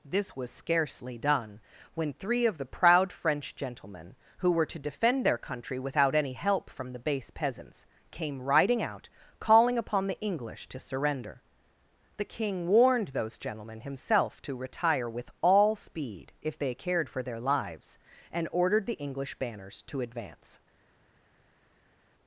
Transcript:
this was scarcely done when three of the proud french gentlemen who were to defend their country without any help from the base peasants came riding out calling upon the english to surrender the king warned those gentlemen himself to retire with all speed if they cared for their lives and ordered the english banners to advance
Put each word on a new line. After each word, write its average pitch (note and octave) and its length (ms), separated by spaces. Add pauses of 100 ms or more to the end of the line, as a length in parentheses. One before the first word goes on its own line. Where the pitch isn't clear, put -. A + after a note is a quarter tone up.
this F3+ 320
was B2+ 140
scarcely C#3 680
done A2+ 420 (320)
when D#3+ 180
three A#3 360
of F#3 100
the C#3 80
proud F3+ 480
french D3 420
gentlemen G2+ 600 (240)
who F3+ 120
were E3 140
to - 140
defend A#3 440
their C#3 140
country B2+ 400
without C3+ 380
any D3 180
help F#3+ 380
from B2+ 220
the B2 60
base C#3 300
peasants - 560 (240)
came D3 320
riding E3 400
out G#2 280 (300)
calling A#3 380
upon G3 300
the G3 120
english C3+ 500
to - 100
surrender C3+ 640 (760)
the G#3 80
king F#3+ 420
warned A#3 420
those A#2 280
gentlemen A2 440
himself C#3 600
to C3+ 160
retire B2+ 520
with A#2 200 (120)
all G3+ 340
speed - 640
if D3+ 180
they C3 160
cared F3 360
for C3 120
their A#2+ 180
lives A#2+ 580 (340)
and E3 200
ordered F#3 340
the A#3 140
english C#3 380
banners G#2 460
to C#3 160
advance A#2 600 (1700)